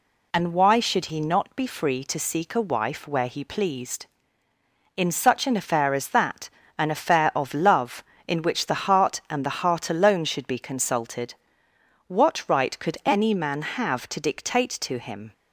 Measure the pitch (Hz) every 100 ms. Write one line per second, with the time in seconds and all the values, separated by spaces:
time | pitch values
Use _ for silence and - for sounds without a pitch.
0 | _ _ _ 175 175 170 196 226 - 190
1 | - 160 156 180 - - 262 - 151 131
2 | 135 160 - 165 165 233 196 120 110 147
3 | - 143 123 143 143 - 196 131 120 -
4 | - _ _ _ _ _ _ _ _ -
5 | 180 - 254 - 277 220 - 156 139 139
6 | - 247 156 - - _ _ - 156 151
7 | - 165 156 - 135 147 190 165 120 -
8 | - _ - 165 160 - - 156 - 190
9 | 190 - _ 151 135 - 180 170 - 165
10 | 202 190 156 - - 127 - 131 - 123
11 | 117 - 120 - _ _ _ _ _ _
12 | _ 185 311 - - 147 131 - - -
13 | - 208 220 202 147 143 151 - 185 127
14 | - - 156 - - 247 247 - - 123
15 | 131 101 110 _ _